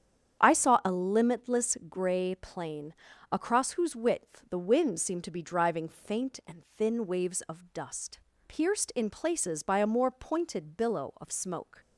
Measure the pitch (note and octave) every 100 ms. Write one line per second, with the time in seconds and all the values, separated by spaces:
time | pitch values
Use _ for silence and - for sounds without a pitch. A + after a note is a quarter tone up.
0 | _ _ _ _ A3+ D#4+ C#4 A#3+ F#3+ F3+
1 | F#3 G#3+ A#3 A#3+ B3 A#3+ A#3+ - E3 F#3
2 | F#3 F#3 F#3 F#3 - - E3 D3+ D3 -
3 | - - - G3 - A#3+ C4 - E4+ A#3
4 | A#3 - _ - - F3+ F3+ C4+ D#4 E3
5 | - F3 F3 E3+ D#3 F3 E3+ E3 D#3+ -
6 | - G#3+ C4 - - E3 - - A3 A#3
7 | F#3+ F3+ F3+ F#3 - D#3+ F3+ - C3+ -
8 | - - _ _ - - E4 G#4 - -
9 | G#3+ - D#4+ E4+ F3+ D#3 - G3 G#3 A#3
10 | B3+ - - D#4+ E4+ F#3+ D3+ D#3+ A#3 F#3
11 | C3+ - - - F#3+ E3 - - _